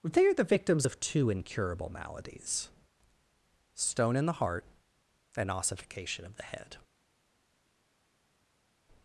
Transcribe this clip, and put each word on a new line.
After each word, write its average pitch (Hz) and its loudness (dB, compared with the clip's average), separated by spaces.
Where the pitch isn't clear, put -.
They 349 6
are 392 6
the 247 2
victims 165 4
of - 0
two 131 2
incurable 92 -2
maladies: - -8
stone 120 0
in 147 2
the 170 -2
heart, 87 -2
and 95 -2
ossification - -6
of - -16
the - -12
head. - -12